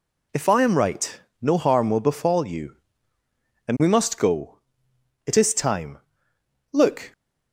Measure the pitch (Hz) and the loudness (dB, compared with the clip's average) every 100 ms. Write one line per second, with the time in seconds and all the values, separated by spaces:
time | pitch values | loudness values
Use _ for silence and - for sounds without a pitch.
0 | _ _ _ 156 - 220 254 165 101 - | _ _ _ -2 2 4 4 2 0 -2
1 | - - _ _ 127 170 147 127 113 110 | -8 -10 _ _ -2 0 2 2 2 2
2 | 120 139 170 175 120 82 73 _ _ _ | 0 0 -2 -2 -2 -6 -8 _ _ _
3 | _ _ _ _ _ _ - 123 165 220 | _ _ _ _ _ _ -6 0 2 2
4 | - - 101 80 71 _ _ _ _ _ | 0 -2 -2 -2 -8 _ _ _ _ _
5 | _ _ - 220 214 - 135 95 76 139 | _ _ -2 0 0 -2 -2 -4 -6 -16
6 | _ _ _ _ _ _ _ 277 277 - | _ _ _ _ _ _ _ 2 2 0
7 | - _ _ _ _ | -20 _ _ _ _